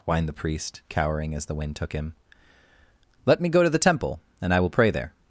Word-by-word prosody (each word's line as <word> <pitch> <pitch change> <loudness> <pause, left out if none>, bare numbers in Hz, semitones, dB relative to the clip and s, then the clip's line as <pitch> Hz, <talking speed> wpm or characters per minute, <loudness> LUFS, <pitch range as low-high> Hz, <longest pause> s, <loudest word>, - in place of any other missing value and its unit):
whined 80 -2 0
the 75 - -7
priest, 80 +1 -6
cowering 75 0 -2
as 75 +1 -6
the 80 - -7
wind 75 0 -6
took - - -8
him. 75 +2 -6 1.1
"Let - - +5
me 175 - +1
go 175 +1 +6
to 170 - +5
the 160 0 +2
temple, 175 -2 +3 0.2
and 90 - -1
I 90 - +5
will 90 0 +1
pray - - +5
there." - - -5
80 Hz, 225 wpm, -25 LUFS, -, 1.1 s, go